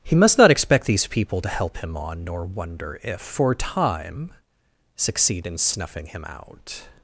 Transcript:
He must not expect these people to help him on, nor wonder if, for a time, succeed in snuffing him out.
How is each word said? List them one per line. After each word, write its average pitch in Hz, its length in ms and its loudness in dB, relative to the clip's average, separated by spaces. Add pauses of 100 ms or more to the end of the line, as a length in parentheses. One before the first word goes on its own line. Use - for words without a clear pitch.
He - 120 2
must 202 220 6
not 220 140 10
expect - 340 4
these 104 220 2
people 101 340 -2
to 101 80 -4
help - 280 -4
him 80 180 -8
on, 80 280 -8
nor 87 220 -6
wonder 82 580 -8
if, 95 180 -8
for - 300 0
a 127 40 2
time, 98 760 -2 (640)
succeed - 500 -2
in 85 120 -8
snuffing 82 480 -4
him 78 200 -12
out. - 580 -14 (200)